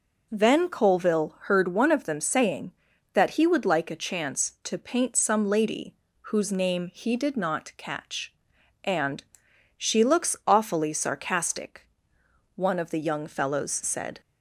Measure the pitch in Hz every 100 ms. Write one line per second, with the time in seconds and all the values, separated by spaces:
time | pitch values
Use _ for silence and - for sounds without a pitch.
0 | _ _ _ 208 220 294 349 - 208 180
1 | 180 160 156 _ - 196 185 180 294 294
2 | - 151 - 254 220 143 180 _ _ _
3 | _ 208 175 - 330 330 202 165 165 165
4 | - 180 147 - - _ - 180 - 247
5 | 247 - - 214 202 208 220 - - _
6 | _ _ - 214 190 190 185 180 175 -
7 | 226 240 285 269 170 156 - - - 147
8 | _ - - _ _ _ _ _ - 175
9 | 139 143 _ _ _ _ _ _ - 220
10 | 233 339 - - - 202 220 165 156 151
11 | - 143 - 180 175 - - - _ _
12 | _ _ _ _ _ - 185 180 165 160
13 | 156 151 151 - 139 143 - - - -
14 | - - _ _